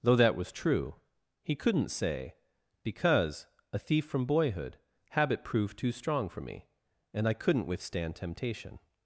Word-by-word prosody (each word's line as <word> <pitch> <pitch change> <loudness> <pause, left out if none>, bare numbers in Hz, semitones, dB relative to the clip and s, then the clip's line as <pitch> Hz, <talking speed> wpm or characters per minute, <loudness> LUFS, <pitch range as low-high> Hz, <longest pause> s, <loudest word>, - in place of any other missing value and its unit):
though 120 +1 +8
that 120 -3 +7
was 90 0 -5
true. - - 0 0.5
He - - -1
couldn't - - +2
say: 65 -1 -3 0.5
"Because, 75 -1 +2 0.3
a 100 - -1
thief 155 +7 +1
from 140 -4 -1
boyhood, 145 - +1 0.3
habit 150 -1 +2
proved 105 -3 -1
too 120 +2 0
strong 120 0 -1
for - - -10
me, - - -11 0.5
and 105 +1 0
I 110 - +4
couldn't 110 - +1
withstand 85 -2 -4
temptation!" 105 +6 -6
110 Hz, 150 wpm, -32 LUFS, 90-125 Hz, 0.5 s, though